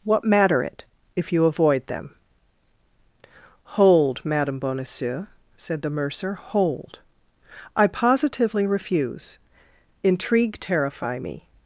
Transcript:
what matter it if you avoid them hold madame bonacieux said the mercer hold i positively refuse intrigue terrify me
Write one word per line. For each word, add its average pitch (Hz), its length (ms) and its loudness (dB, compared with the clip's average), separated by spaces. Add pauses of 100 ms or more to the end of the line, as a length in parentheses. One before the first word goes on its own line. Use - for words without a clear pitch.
what 214 220 0
matter 196 380 4
it - 220 -10 (300)
if 175 160 -4
you 165 140 2
avoid 151 400 2
them - 300 -10 (1500)
hold 165 640 4
madame 147 340 -2
bonacieux 131 680 -6 (280)
said 156 280 -8
the 151 80 -4
mercer 147 420 -6
hold - 680 -2 (760)
i 208 100 4
positively 233 800 0
refuse 180 720 -4 (680)
intrigue 214 560 0
terrify 139 600 -4
me 90 240 -10 (220)